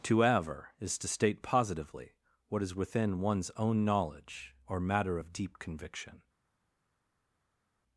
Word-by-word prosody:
To 115 0 +6
aver 95 - +3
is - - -1
to - - -6
state 105 -2 +2
positively 90 - -1 0.3
what 105 -1 -1
is 90 -2 -5
within 95 -1 0
one's 100 -3 0
own 110 -1 +2
knowledge 75 -10 -2
or 95 - -4
matter 95 -1 +1
of 80 +1 -10
deep 95 -2 -6
conviction. 80 -4 -10
95 Hz, 130 wpm, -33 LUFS, 85-105 Hz, 0.3 s, To